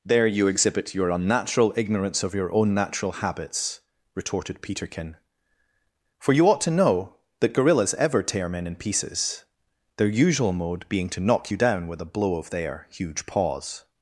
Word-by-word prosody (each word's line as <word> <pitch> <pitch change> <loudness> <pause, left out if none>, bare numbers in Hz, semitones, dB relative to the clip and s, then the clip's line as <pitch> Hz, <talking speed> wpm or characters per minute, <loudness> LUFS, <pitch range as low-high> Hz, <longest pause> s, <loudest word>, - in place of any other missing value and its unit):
"There 120 -1 +4
you 100 -2 +3
exhibit 95 -1 +2
your 95 -2 +1
unnatural 105 +4 +2
ignorance 105 -4 -1
of 95 - -4
your 95 -3 -2
own 110 -1 +3
natural 100 -1 -1
habits," - - -4 0.3
retorted - - -6
Peterkin; 80 -1 -8 1.0
"for 140 - +2
you 165 +8 +7
ought 210 - +4
to 170 - +1
know 160 - +2 0.2
that - - +2
gorillas - - +4
ever - - +2
tear 90 -3 -2
men 90 0 -6
in 85 0 -7
pieces 100 +2 -2 0.5
their 105 - +3
usual 125 - +3
mode 85 0 -5
being 95 -3 -2
to 90 - -6
knock 95 - +1
you 100 - -3
down 105 -7 +1
with 85 +1 -10
a 85 - -8
blow 95 +1 -1
of 80 - -9
their - - -6
huge 85 -5 -6
paws." - - -3
100 Hz, 170 wpm, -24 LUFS, 90-110 Hz, 1.0 s, you